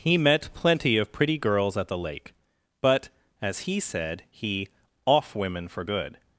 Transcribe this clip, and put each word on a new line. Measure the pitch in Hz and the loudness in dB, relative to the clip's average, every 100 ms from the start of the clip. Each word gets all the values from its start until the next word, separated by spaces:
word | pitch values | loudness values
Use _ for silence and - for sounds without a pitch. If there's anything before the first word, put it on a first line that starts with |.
He | 165 170 | 2 4
met | 147 151 - | 4 4 0
plenty | - 170 165 139 110 | 0 2 2 2 2
of | 107 | 0
pretty | - 147 156 | 0 0 0
girls | 113 101 101 98 | 0 2 0 -2
at | 90 | -6
the | 90 | -6
lake, | 87 71 - _ _ _ _ _ | -6 -10 -16 _ _ _ _ _
but, | 131 135 - _ _ _ | 2 2 -2 _ _ _
as | 101 95 - | -6 -4 -4
he | 196 | -4
said, | - 92 80 85 - | -4 -6 -6 -8 -14
he | - 110 98 98 _ _ _ | -10 -6 -4 -6 _ _ _
"off | - 147 - | 2 2 0
women | 107 95 90 87 | -6 -4 -6 -8
for | - | -10
good." | 87 101 71 - _ | -4 -4 -6 -12 _